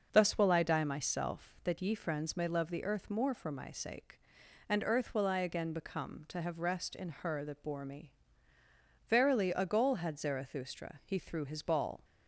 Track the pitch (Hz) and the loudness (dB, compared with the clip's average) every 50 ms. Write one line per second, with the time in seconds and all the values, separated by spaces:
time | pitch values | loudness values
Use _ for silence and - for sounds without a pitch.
0 | _ _ - 208 208 - - - 208 185 180 170 165 160 160 156 156 147 139 147 | _ _ 6 6 6 6 4 4 4 6 6 4 4 4 2 2 2 0 -2 -4
1 | - - - 139 131 - - - - - - - - 180 170 - 180 196 220 - | -4 -4 -2 -2 -2 -2 -4 -6 -12 -20 -20 -6 -4 -4 -4 -2 -2 -2 -2 -2
2 | - - 156 151 156 160 - 180 170 170 170 170 165 160 175 165 - 196 214 202 | -2 -4 -2 -2 -4 -4 -2 -2 -2 0 0 0 0 0 -4 -4 -2 -2 -4 -4
3 | - - 208 214 247 285 254 - - 160 143 131 - - - - - - - - | -4 -4 -2 0 0 0 -2 -4 -6 -6 -6 -6 -8 -10 -10 -8 -8 -8 -8 -10
4 | - _ - _ _ _ - - - - - - - - 208 208 - - 226 254 | -14 _ -20 _ _ _ -20 -20 -20 -20 -20 -20 -4 -2 -2 0 2 2 2 2
5 | 240 - - 226 202 196 190 185 185 175 175 170 165 165 156 160 - - - 160 | 0 0 -2 0 2 2 2 0 0 0 -2 -2 -2 -2 -4 -6 -8 -6 -6 -6
6 | 135 143 - - 151 - - 180 160 175 165 165 165 175 185 175 - - - - | -6 -6 -10 -12 -14 -8 -6 -4 -4 -4 -4 -2 -2 -2 -2 -2 -6 -8 -8 -8
7 | 190 170 147 - - 175 156 147 147 147 143 _ - 156 147 139 139 139 139 147 | -8 -8 -8 -6 -4 -4 -2 -2 -4 -6 -8 _ -6 -6 -6 -4 -6 -8 -10 -12
8 | - 139 _ _ _ _ _ _ _ _ _ _ _ _ _ _ _ _ _ _ | -14 -18 _ _ _ _ _ _ _ _ _ _ _ _ _ _ _ _ _ _
9 | _ _ 226 240 262 285 269 226 190 185 - - 190 170 - 214 247 277 254 180 | _ _ 4 6 6 6 6 4 4 2 2 2 2 2 4 4 4 4 2 2
10 | 165 170 151 139 - 147 139 131 135 - - 143 127 - - - - - - 143 | 0 -4 -4 -2 -2 0 0 0 -4 -4 -6 -6 -6 -6 -8 -10 -10 -12 -12 -16
11 | - - 196 180 - - - 160 147 131 151 156 - - 165 147 120 - - - | -6 -4 -4 -4 -2 -4 -4 -4 -4 -4 -6 -6 0 2 2 2 2 0 -4 -8
12 | - _ _ _ _ | -14 _ _ _ _